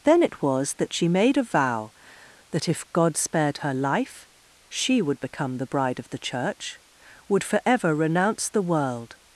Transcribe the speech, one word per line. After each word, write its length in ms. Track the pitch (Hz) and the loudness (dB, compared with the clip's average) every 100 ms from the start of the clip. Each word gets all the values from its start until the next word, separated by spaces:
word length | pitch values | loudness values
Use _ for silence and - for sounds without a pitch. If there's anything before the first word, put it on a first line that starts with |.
Then 200 | 285 349 | 6 4
it 180 | 330 - | 4 2
was 340 | 143 131 143 | 0 0 -2
that 180 | - 233 | -4 -4
she 140 | - 170 | 0 2
made 300 | 185 233 285 | 4 4 2
a 60 | |
vow 500 | 233 160 131 113 107 _ - - - - - | 2 2 2 -2 -6 _ -20 -20 -20 -20 -6
that 160 | 165 - | -4 -2
if 240 | 160 - | -4 -2
God 240 | 175 165 151 | 2 2 0
spared 420 | - 170 147 - | -2 0 0 -2
her 140 | 147 | -4
life 540 | 131 139 175 269 - - _ _ _ _ | -2 0 0 -2 -10 -20 _ _ _ _
she 340 | - - 254 | -6 0 2
would 180 | 151 139 | 2 -2
become 380 | 131 - 139 127 | -6 -6 -4 -4
the 100 | 131 | -4
bride 320 | 143 131 127 | 0 0 -2
of 100 | - | -8
the 100 | 131 | -10
church 600 | - 127 156 - - - _ _ - - - | -6 -4 -4 -6 -14 -16 _ _ -20 -20 -2
would 160 | 196 | -2
forever 500 | - 208 220 247 170 | 0 0 2 2 2
renounce 560 | 156 160 170 196 220 - | 0 2 2 0 -2 -2
the 120 | 220 | -2
world. 560 | 175 160 135 120 113 - _ | 0 0 0 -4 -10 -18 _